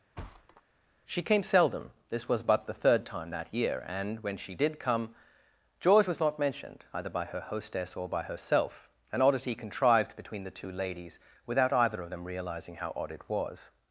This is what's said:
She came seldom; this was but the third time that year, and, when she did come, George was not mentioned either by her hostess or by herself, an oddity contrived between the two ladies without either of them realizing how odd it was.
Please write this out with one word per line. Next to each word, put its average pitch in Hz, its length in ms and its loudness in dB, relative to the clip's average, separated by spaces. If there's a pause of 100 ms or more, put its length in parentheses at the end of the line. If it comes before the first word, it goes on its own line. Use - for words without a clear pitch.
(1080)
She 170 140 -2
came 208 200 4
seldom; 147 480 4 (200)
this 117 160 -4
was 113 160 2
but - 240 4
the 107 60 -6
third 117 320 4
time 85 260 -8
that 82 240 -6
year, 95 340 0
and, 101 360 -4
when 101 160 -4
she 92 160 -10
did 151 240 0
come, 117 360 -2 (640)
George 202 300 6
was 175 140 -4
not 151 180 0
mentioned 139 460 -4 (100)
either 90 160 -4
by 90 140 -2
her 90 160 -6
hostess 101 560 -6
or 90 120 -6
by 87 140 -2
herself, 87 680 -2 (240)
an 113 80 -2
oddity 131 360 2
contrived 110 580 2
between 98 300 -10
the 95 120 -10
two - 140 -8
ladies 92 480 -6 (260)
without 127 280 2
either 117 300 2
of 87 80 -8
them 87 120 -6
realizing 87 540 -6
how 85 180 -6
odd 80 160 -4
it 78 180 -12
was. 90 440 -6 (200)